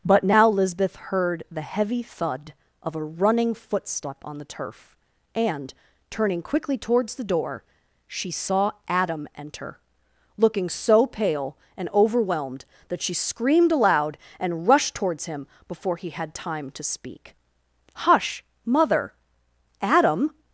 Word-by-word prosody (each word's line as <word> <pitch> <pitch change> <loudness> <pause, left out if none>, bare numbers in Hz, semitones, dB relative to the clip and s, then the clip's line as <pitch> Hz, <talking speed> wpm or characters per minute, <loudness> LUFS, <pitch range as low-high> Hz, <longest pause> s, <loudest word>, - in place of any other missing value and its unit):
But 195 -1 +5
now 215 +3 +8
Lisbeth 190 -2 +1
heard 175 -3 -2
the 155 -1 -6
heavy 210 - -2
"thud" 155 - -6 0.3
of 160 0 -6
a 155 - -4
running 215 +9 +2
footstep 200 -10 -5
on 150 -1 -10
the 145 - -11
turf, - - -11 0.4
and, 160 -13 -2 0.4
turning 200 -5 -1
quickly 285 - -2
towards 240 +1 0
the 255 - -7
door, 180 -6 -2 0.4
she 180 - -5
saw 195 +4 0 0.2
Adam 165 -5 -1
enter, 145 0 -12 0.6
looking 210 -5 +2
so 225 +6 +5
pale 150 - -3 0.2
and 180 -2 -6
overwhelmed 190 - +2 0.2
that 175 - -6
she - - -1
screamed 295 - +3
aloud 155 - +3 0.2
and 170 -2 -3
rushed 275 +5 +6
towards 180 -7 -3
him 145 -5 -8 0.2
before 180 0 -4
he 175 -2 -9
had 155 +1 -7
time 155 -6 -7
to - - -12
speak. - - -7 0.6
"Hush, - - +3 0.2
Mother," 280 - +2 0.7
Adam 290 - +4
185 Hz, 135 wpm, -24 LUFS, 160-225 Hz, 0.7 s, now